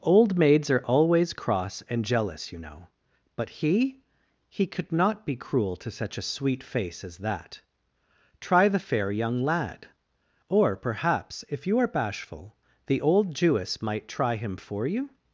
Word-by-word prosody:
Old 200 +2 +6
maids 150 -2 +6
are 125 -3 +3
always 170 +6 +4
cross 95 +1 -3
and 120 -1 -1
jealous, 105 -8 -2
you 85 - -12
know. 80 +1 -15 0.5
But - - -4
he 235 - +1 0.5
he 195 - -1
could 180 0 -7
not 205 +6 +1
be 140 - -2
cruel 110 -7 -1
to - - -9
such - - -7
a - - -5
sweet 135 -1 -2
face 95 -9 -5
as 85 -2 -11
that. 105 -4 -6 0.8
Try 185 +3 +6
the 200 -1 +1
fair 100 -10 -1
young 115 +4 -1
lad! 160 +1 -2 0.6
Or, - - +4
perhaps, - - -2
if 145 +5 -7
you 220 +5 +3
are 250 - +4
bashful, 105 - -6 0.3
the 135 - +2
old 175 +1 +3
Jewess 145 - +1
might 110 0 -4
try 120 -3 -1
him 105 -4 -6
for 105 +5 -5
you? 260 +8 -3
135 Hz, 165 wpm, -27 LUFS, 105-175 Hz, 0.8 s, Old